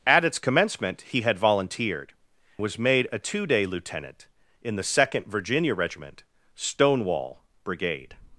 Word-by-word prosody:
At 170 0 +8
its 165 - 0
commencement 130 - +1
he 130 - -2
had 115 +1 +2
volunteered, 105 +1 0 0.5
was 105 +1 -4
made 125 +2 +4
a - - -3
two 205 -1 -4
day 100 - +3
lieutenant 90 -1 -9 0.4
in 115 -3 -5
the 95 - -4
Second - - +3
Virginia - - 0
regiment,' - - -6 0.3
Stonewall 105 - 0 0.2
Brigade. 65 -1 -5
115 Hz, 135 wpm, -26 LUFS, 95-130 Hz, 0.5 s, At